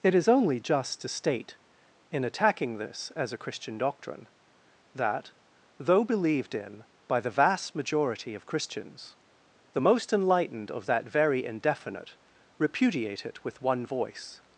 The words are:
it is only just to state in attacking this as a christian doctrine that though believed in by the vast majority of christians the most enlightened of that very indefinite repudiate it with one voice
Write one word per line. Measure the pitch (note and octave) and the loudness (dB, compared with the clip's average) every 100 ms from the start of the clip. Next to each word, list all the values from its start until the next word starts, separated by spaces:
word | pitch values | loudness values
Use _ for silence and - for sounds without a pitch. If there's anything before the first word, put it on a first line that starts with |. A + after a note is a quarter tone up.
it | F#3+ | 6
is | F#3 A3 | 4 6
only | C4 G#3 B2 | 6 4 2
just | - C#3+ B2+ - | 0 0 0 -8
to | D#3 | -8
state | - E3 A#2+ - - _ _ _ _ _ | -4 -2 -2 -6 -20 _ _ _ _ _
in | D3 | -4
attacking | B2 - G#3+ - C3 A2 | -4 2 2 2 -4 -4
this | G#2+ - - | -8 -10 -12
as | E3 B2 | -6 -4
a | A2 | -4
christian | - - - A2 | -8 -8 -10 -2
doctrine | C3 D3 - - A2+ _ _ _ _ _ _ | -4 -4 -12 -12 -16 _ _ _ _ _ _
that | C3 A2+ A2+ - _ _ _ _ _ | -2 0 0 -6 _ _ _ _ _
though | C#3 F#3 | 4 4
believed | A#3 G#3+ E3 D3 A#2 | 6 2 4 2 0
in | A2+ G2+ G#2 - _ - | -6 -8 -16 -20 _ -2
by | B2+ | 0
the | A#2 | 2
vast | G#2 D#3 F#3+ - | 4 4 4 -4
majority | D#3 C3 D3+ C#3+ G#2+ - | -6 -2 0 0 -2 -8
of | G#2 - | -12 -6
christians | D#3 - - G#2 - - _ _ _ _ _ _ | -6 -4 -8 -12 -18 -20 _ _ _ _ _ _
the | C#3+ | 2
most | D3 A#3 - | 4 4 2
enlightened | G#3 F#3+ F3+ E3+ A#2 G#2 | 0 4 2 2 -6 -8
of | D2+ | -8
that | G2 A#2+ A#2+ | -2 -2 0
very | D3+ D#3 C3 | 2 2 2
indefinite | A#2+ A2+ D3+ D3 - F#2+ - - _ _ _ _ | -2 -2 -2 -2 -8 -10 -14 -20 _ _ _ _
repudiate | D3+ - B3+ D#3+ G#2+ G2+ | -2 2 2 2 -4 -6
it | - - | -10 -8
with | B2+ - | -10 -4
one | B2+ B2+ | -2 -2
voice | A#2 C3 A2 - - - _ | -2 -4 -4 -6 -18 -20 _